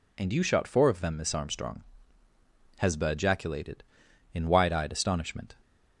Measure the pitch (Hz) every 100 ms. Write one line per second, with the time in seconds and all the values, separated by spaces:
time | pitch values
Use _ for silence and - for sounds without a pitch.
0 | _ - 95 139 180 98 - 123 143 98
1 | 85 78 78 80 73 - 62 - - -
2 | - _ _ _ _ _ _ - 95 78
3 | 80 76 98 95 82 76 78 - - _
4 | _ _ _ 87 82 90 90 82 76 -
5 | - 87 80 - - - _ _ _ _